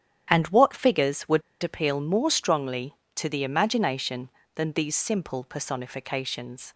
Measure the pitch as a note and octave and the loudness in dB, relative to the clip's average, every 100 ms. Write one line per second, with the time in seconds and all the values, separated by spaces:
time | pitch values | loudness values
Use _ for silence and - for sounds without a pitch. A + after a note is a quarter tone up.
0 | _ _ - E3+ D#3+ G3 C4+ - - F#3+ | _ _ 2 2 6 6 6 6 2 4
1 | C#3 C#3+ - D#3 _ _ E3+ - D3+ C#3+ | 0 -2 0 0 _ _ -8 -2 -2 0
2 | D3 G3+ D#4 - - D#3 C3+ B2+ C3 _ | 0 0 2 0 2 0 0 -6 -8 _
3 | _ - D#3 C#3+ C3+ D3+ A3 B3 E3+ C3 | _ -6 -4 -2 -2 0 2 2 0 -2
4 | - B2 B2+ _ _ - D#3+ D3+ D3+ - | -6 -8 -10 _ _ -6 -2 -2 -2 -4
5 | - G#3 - C3 B2+ D3 - C3 B2 C3+ | -2 -4 -2 -8 -8 -10 -6 -6 -6 -10
6 | - C3+ B2+ - B2 B2 - | -6 -6 -4 -8 -10 -14 -16